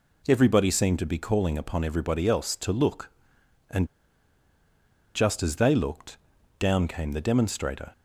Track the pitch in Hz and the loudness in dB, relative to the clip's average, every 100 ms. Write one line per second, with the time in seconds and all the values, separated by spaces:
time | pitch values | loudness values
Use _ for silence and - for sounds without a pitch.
0 | _ _ - 127 123 104 98 - 95 87 | _ _ 0 4 6 6 4 2 2 0
1 | 80 82 - 104 90 76 - 85 80 80 | -2 -6 -2 0 0 -2 -4 -4 -2 -2
2 | 76 80 95 98 - - - 101 147 - | -2 -2 0 -2 -4 -6 -4 0 0 -2
3 | - _ _ _ _ _ _ 95 87 _ | -18 _ _ _ _ _ _ -2 -2 _
4 | _ _ _ _ _ _ _ _ _ _ | _ _ _ _ _ _ _ _ _ _
5 | _ - 107 - 85 78 120 147 71 - | _ 0 0 0 -4 2 2 2 -2 -6
6 | - - _ _ _ _ 95 95 85 - | -18 -20 _ _ _ _ 0 2 0 -2
7 | 78 73 113 123 107 - 71 67 - _ | -6 -4 0 0 0 -2 -6 -6 -14 _